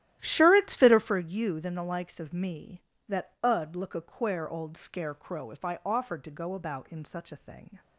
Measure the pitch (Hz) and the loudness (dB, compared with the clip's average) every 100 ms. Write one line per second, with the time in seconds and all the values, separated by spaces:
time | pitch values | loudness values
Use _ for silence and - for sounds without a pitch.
0 | _ _ - - 330 403 403 - 247 220 | _ _ -6 6 8 8 4 6 8 8
1 | - 190 165 196 226 160 175 175 175 180 | 4 -2 -2 -4 -4 -4 -6 -6 -4 -6
2 | 175 - 151 175 190 156 - 180 _ _ | -6 -12 -8 -6 -6 -6 -14 -18 _ _
3 | - 190 - _ 247 208 151 175 190 170 | -6 -6 -6 _ 0 2 -2 -8 -6 -6
4 | - - 220 180 160 165 156 160 - 185 | -10 -4 -2 -2 -4 -6 -8 -10 -10 -8
5 | 156 147 - 170 120 139 185 - 190 233 | -8 -8 -10 -8 -8 -8 -8 -6 -4 -4
6 | 247 160 151 147 170 190 160 139 - 160 | -4 -10 -10 -10 -8 -6 -8 -10 -10 -14
7 | 151 170 - 143 - - - 190 _ | -10 -12 -14 -18 -18 -20 -20 -20 _